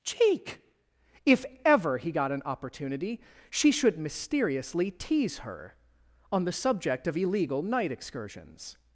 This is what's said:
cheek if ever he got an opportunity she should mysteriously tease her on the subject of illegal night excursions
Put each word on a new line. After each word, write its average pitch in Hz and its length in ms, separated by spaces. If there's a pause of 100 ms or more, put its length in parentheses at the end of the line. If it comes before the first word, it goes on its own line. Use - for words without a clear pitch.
cheek - 580 (640)
if 254 200 (180)
ever 175 340
he 165 140
got 139 200
an 139 140
opportunity 139 760 (280)
she - 220
should 202 260
mysteriously 165 920
tease 294 480
her 92 360 (560)
on 185 140
the 180 60
subject 180 560
of 156 100
illegal 175 440
night 208 300
excursions 92 840 (180)